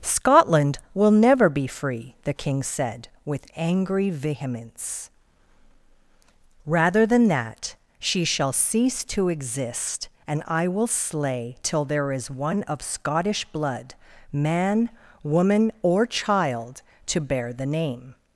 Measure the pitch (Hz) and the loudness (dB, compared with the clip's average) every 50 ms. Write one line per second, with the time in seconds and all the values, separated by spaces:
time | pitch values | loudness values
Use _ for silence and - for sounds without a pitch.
0 | - - - - _ 254 277 320 - - 165 151 147 143 143 - - _ - 190 | -4 -2 -4 0 _ 6 6 6 6 6 4 4 4 2 0 -4 -10 _ 0 4
1 | 208 214 214 214 220 247 277 254 226 170 139 143 135 123 - - - 135 123 113 | 4 6 8 8 8 6 6 6 6 4 4 0 -4 -4 -6 -6 -4 -4 -4 -6
2 | 117 127 - _ _ 143 139 - - 147 135 135 131 - - - 139 117 117 120 | -10 -14 -20 _ _ -6 -6 -4 -4 -2 -2 -2 -2 -4 -4 -4 -4 -4 -6 -10
3 | 120 - - _ _ 147 147 135 - - _ 151 165 165 180 185 190 180 190 196 | -16 -20 -20 _ _ -6 -6 -6 -8 -14 _ -4 -2 0 0 0 0 0 -2 0
4 | 196 196 170 143 131 156 147 - 143 131 120 113 117 113 _ - - - - - | 0 -2 -2 -2 -4 -4 -4 -4 -4 -6 -6 -8 -10 -14 _ -12 -10 -10 -10 -10
5 | - - _ _ _ _ _ _ _ _ _ _ _ - _ _ _ _ _ _ | -12 -16 _ _ _ _ _ _ _ _ _ _ _ -20 _ _ _ _ _ _
6 | _ _ _ _ _ _ _ _ _ _ _ _ _ 147 165 170 160 180 175 220 | _ _ _ _ _ _ _ _ _ _ _ _ _ 0 2 4 4 4 6 4
7 | 226 208 240 247 240 214 160 131 113 110 110 _ - - - _ _ _ _ _ | 4 6 6 6 6 6 4 2 -2 -4 -10 _ -14 -14 -14 _ _ _ _ _
8 | - - - 190 165 - - - 147 139 - - - - - 220 247 262 - - | -6 -2 0 0 0 0 0 0 0 0 2 0 0 2 2 2 2 2 0 -4
9 | - - - 208 190 180 170 151 135 120 110 139 131 117 120 - - - - - | -8 -4 -2 0 0 0 0 -2 -6 -6 -4 -4 -6 -4 -6 -6 -6 -6 -8 -8
10 | - - _ _ _ - 151 156 - - 165 160 175 180 180 202 233 233 - - | -10 -14 _ _ _ -4 -4 -4 -4 -2 -2 -2 0 0 0 -2 -2 -2 -2 -4
11 | - - - 151 143 139 127 123 117 120 127 - - - - 156 147 135 151 147 | -4 -4 -4 -4 -2 -2 -4 -4 -6 -10 -12 -8 -6 -2 -2 -2 -2 0 -2 -2
12 | 143 139 135 131 117 - 139 127 143 156 196 202 - - 151 143 - - - - | -2 -2 -4 -6 -6 -8 -8 -6 -4 -2 -2 -4 -4 -4 -8 -8 -6 -10 -10 -6
13 | _ 143 147 165 175 208 208 - - - - 156 151 143 123 120 123 127 - _ | _ -2 -2 -2 -2 -2 -4 -4 -6 -6 -6 -4 -2 -2 -4 -6 -10 -16 -20 _
14 | - - - - - - - 143 147 156 165 175 185 196 208 220 233 233 - - | -20 -20 -20 -20 -16 -8 -4 -2 0 0 2 0 0 2 2 0 0 -2 -4 -16
15 | - - - _ - 151 147 170 180 196 208 214 220 220 - _ - 175 175 196 | -20 -20 -20 _ -4 0 2 2 4 4 4 4 2 2 0 _ 0 2 2 2
16 | 240 240 - - - - 202 196 175 139 123 117 117 120 131 - _ _ _ _ | 0 0 -2 -6 -2 0 0 2 2 0 -2 -6 -8 -12 -16 -20 _ _ _ _
17 | - - - 180 147 135 143 127 120 120 123 123 135 139 151 160 165 147 120 120 | -10 -4 -4 -4 -2 -2 -2 -2 -2 -6 -6 -6 -4 -2 -2 -2 -2 -4 -4 -8
18 | 123 131 127 _ _ _ _ | -12 -20 -20 _ _ _ _